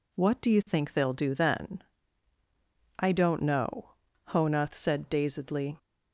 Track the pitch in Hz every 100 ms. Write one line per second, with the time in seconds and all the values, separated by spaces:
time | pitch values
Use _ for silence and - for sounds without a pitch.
0 | _ - 185 247 233 208 - 165 147 -
1 | 131 131 143 139 160 - - - _ _
2 | _ _ _ _ _ _ _ _ _ -
3 | 190 175 175 165 147 143 117 - - _
4 | _ _ - 170 156 151 147 - - 147
5 | 143 151 147 143 135 143 143 156 _ _
6 | _